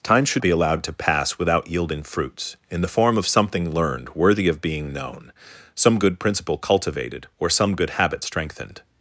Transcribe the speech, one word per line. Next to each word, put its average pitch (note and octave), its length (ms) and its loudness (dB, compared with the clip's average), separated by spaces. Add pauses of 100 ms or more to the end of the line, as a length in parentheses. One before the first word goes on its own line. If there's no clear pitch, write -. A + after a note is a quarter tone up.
Time B2 220 4
should - 180 -2
be F#2+ 80 2
allowed E2 340 2
to D#2 100 -8
pass - 460 -2
without E2+ 300 0
yielding E2 340 -4
fruits, - 540 -8 (120)
in E2+ 120 -4
the F2+ 80 0
form A#2 280 2
of G2 100 0
something F#2 460 0
learned C#2 360 -2
worthy F#2+ 400 4
of D#2 120 -2
being D2+ 320 -4
known, - 380 -10 (420)
some A2+ 260 4
good F#2+ 200 2
principle G2 380 -2
cultivated, C#2 720 -2 (120)
or E2+ 100 0
some G2+ 280 2
good F2 140 -2
habit E2 340 -2
strengthened. - 580 -10 (200)